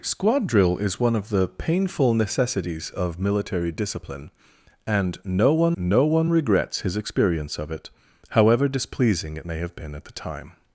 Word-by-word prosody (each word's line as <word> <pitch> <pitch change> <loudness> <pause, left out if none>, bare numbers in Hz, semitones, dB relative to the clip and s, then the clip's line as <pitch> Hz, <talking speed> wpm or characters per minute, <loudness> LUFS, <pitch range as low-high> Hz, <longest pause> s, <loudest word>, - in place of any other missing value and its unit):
Squad 230 +8 +1
drill 95 -6 +3
is 100 -2 -2
one 120 -1 +2
of 105 0 -4
the 95 -4 +2
painful 150 - 0
necessities 100 - -1
of 90 -2 -4
military 100 -3 -1
discipline, 70 -2 -7 0.6
and 100 -5 0
no 100 +9 +3
one 170 +1 +2
no 105 - +2
one 160 +2 +2
regrets 145 - +1
his 90 - -3
experience 85 -7 -1
of 75 +2 -7
it, 80 - -9 0.4
however 115 +6 +5
displeasing 120 - -1
it 80 - -11
may 85 -1 -6
have 85 +1 -7
been 75 -1 -10
at 75 - -12
the - - -19
time. - - -10
100 Hz, 170 wpm, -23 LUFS, 85-125 Hz, 0.6 s, however